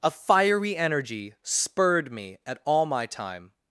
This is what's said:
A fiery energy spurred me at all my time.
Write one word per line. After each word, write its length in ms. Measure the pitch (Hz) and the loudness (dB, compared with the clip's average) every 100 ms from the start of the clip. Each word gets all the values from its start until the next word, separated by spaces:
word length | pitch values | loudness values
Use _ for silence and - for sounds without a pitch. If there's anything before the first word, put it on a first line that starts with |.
A 60 | 160 | -2
fiery 640 | - - 190 196 208 208 | -2 4 6 6 2 0
energy 600 | 170 165 151 123 110 101 _ | -2 0 0 -2 -8 -10 _
spurred 680 | - - - - 185 175 139 | -4 -4 -2 2 4 2 -2
me 280 | 117 98 95 | -10 -12 -14
at 160 | - 127 | -12 -8
all 220 | - 156 156 | 0 0 0
my 180 | 131 | -2
time. 460 | 117 - 98 90 90 _ _ | -4 -8 -10 -10 -16 _ _